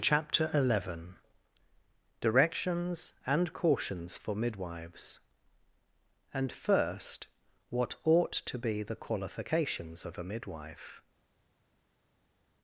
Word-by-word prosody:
CHAPTER 155 +1 +4
eleven 95 - +1 1.0
Directions 170 - +3
and 160 +5 +3
Cautions 95 - +1
for 105 - -4
Midwives; 90 -7 -5 1.1
and, 135 -2 0
first, - - 0 0.4
what 125 0 0
ought 165 +2 +5
to - - -1
be 110 -3 -1
the 105 +2 -4
qualifications 100 - -2
of - - -8
a 90 - -4
midwife. 85 -6 -9
115 Hz, 85 wpm, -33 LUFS, 90-150 Hz, 1.1 s, ought